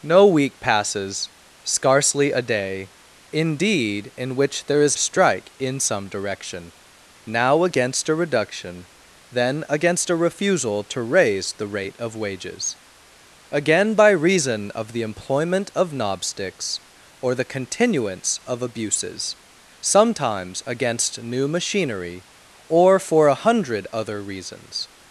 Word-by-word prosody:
No 180 Hz, +6 st, +8 dB
week 150 Hz, -9 st, +3 dB
passes, 100 Hz, -2 st, -1 dB, 0.3 s
scarcely 140 Hz, +1 st, +4 dB
a 125 Hz, -, 0 dB
day, 95 Hz, -4 st, -4 dB, 0.4 s
indeed, 155 Hz, -, 0 dB
in 125 Hz, 0 st, -6 dB
which 140 Hz, +1 st, -1 dB
there 145 Hz, +1 st, +2 dB
is 145 Hz, -3 st, +4 dB
a -, -, +3 dB
strike -, -, +2 dB
in 135 Hz, 0 st, -4 dB
some 100 Hz, -5 st, -1 dB
direction, 95 Hz, -3 st, -8 dB, 0.5 s
now 125 Hz, +9 st, +3 dB
against 130 Hz, -5 st, 0 dB
a -, -, +4 dB
reduction, 95 Hz, -, -3 dB, 0.4 s
then 130 Hz, +5 st, -1 dB
against 170 Hz, +4 st, +2 dB
a 175 Hz, -, +3 dB
refusal 170 Hz, -, 0 dB
to 125 Hz, -, -7 dB
raise 115 Hz, -, +2 dB
the 105 Hz, -, -7 dB
rate 100 Hz, -1 st, -7 dB
of 115 Hz, -1 st, -8 dB
wages, 100 Hz, -4 st, -6 dB, 0.7 s
again 160 Hz, +9 st, +3 dB
by 210 Hz, 0 st, +8 dB
reason 155 Hz, -, +2 dB
of 115 Hz, +1 st, -9 dB
the 120 Hz, -, -5 dB
employment 140 Hz, -, -2 dB
of 180 Hz, -2 st, 0 dB
knobsticks 100 Hz, -9 st, -4 dB, 0.4 s
or 125 Hz, -1 st, 0 dB
the 130 Hz, 0 st, -3 dB
continuance 130 Hz, -, -1 dB
of 125 Hz, -1 st, -6 dB
abuses, 115 Hz, -4 st, -3 dB, 0.4 s
sometimes 135 Hz, -, +2 dB
against 120 Hz, 0 st, -1 dB
new 125 Hz, +4 st, -3 dB
machinery, 120 Hz, -, -3 dB, 0.4 s
or 185 Hz, +4 st, +6 dB
for 160 Hz, -5 st, +4 dB
a 140 Hz, -1 st, +2 dB
hundred 220 Hz, -, +1 dB
other 110 Hz, -2 st, -6 dB
reasons. 95 Hz, -3 st, -9 dB
130 Hz, 125 wpm, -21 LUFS, 105-165 Hz, 0.7 s, No